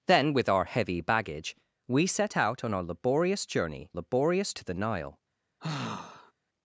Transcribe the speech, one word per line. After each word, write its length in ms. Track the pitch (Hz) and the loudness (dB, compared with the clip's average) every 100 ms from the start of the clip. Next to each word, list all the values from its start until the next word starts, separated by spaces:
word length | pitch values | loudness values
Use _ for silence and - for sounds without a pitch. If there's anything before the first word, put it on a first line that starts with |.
| - | 6
Then 260 | 175 143 | 6 6
with 160 | 135 104 | 2 4
our 160 | 98 | 2
heavy 380 | 87 127 98 87 | 2 0 0 -2
baggage, 540 | 82 110 101 76 - - _ _ - | 0 0 0 -10 -10 -14 _ _ 0
we 180 | 127 185 | 2 2
set 320 | - 208 - | 0 -2 2
out 260 | 107 127 | 0 0
on 100 | 120 | -2
our 100 | 98 | -2
laborious 600 | 87 85 123 147 180 196 - | -4 -4 0 2 2 -2 -2
journey 440 | 131 85 69 69 | -2 -2 -6 -10
laborious 640 | 87 85 127 151 180 202 | -12 -2 0 2 0 -2
to 100 | - | -8
the 100 | - | -8
Nile. 460 | 90 110 98 71 - _ _ _ _ 160 147 120 101 - - - _ _ _ | -4 -2 -2 -6 -12 _ _ _ _ -8 -6 -6 -8 -12 -20 -20 _ _ _